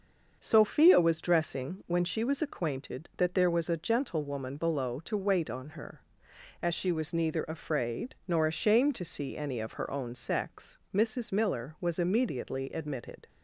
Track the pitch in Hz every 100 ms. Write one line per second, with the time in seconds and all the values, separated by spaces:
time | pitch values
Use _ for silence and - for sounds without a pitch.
0 | _ _ _ _ - 220 214 - 330 370
1 | 165 165 - 170 156 135 131 185 - 175
2 | 175 - 233 277 294 - 160 135 - 131
3 | - - 180 - 180 170 165 165 - 233
4 | 277 156 143 139 131 143 170 151 127 127
5 | - 208 190 190 156 123 135 160 - -
6 | _ _ - - - - 170 160 185 160
7 | 160 165 165 156 - 156 - 151 120 120
8 | 247 - - 170 156 - 214 226 285 -
9 | 170 - 139 104 143 123 110 - - 139
10 | 120 123 - 156 95 - - - _ 190
11 | 226 254 226 196 220 127 131 - 175 170
12 | 175 214 240 131 110 135 135 - 147 131
13 | - - - _